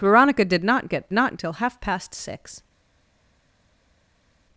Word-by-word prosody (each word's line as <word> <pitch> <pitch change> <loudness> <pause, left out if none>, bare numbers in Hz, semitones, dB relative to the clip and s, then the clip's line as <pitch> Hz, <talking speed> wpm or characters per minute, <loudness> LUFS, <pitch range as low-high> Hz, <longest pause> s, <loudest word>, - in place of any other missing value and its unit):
"Veronica 230 +4 +6
did 180 -2 0
not 245 +5 +1
get - - -6
not 250 +5 +1
till 165 -2 -6
half 245 +7 -4
past 185 -3 -6
six. - - -13
215 Hz, 120 wpm, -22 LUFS, 185-245 Hz, -, Veronica